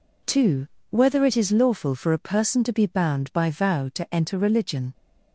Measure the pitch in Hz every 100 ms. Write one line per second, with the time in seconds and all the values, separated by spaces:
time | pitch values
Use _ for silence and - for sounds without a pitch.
0 | _ _ - 277 233 135 139 - - 214
1 | 262 269 269 240 190 208 254 220 143 131
2 | 165 160 - 202 220 254 240 226 202 190
3 | 165 139 135 170 165 151 196 156 135 -
4 | 165 170 160 185 208 226 - 139 127 -
5 | _ _ _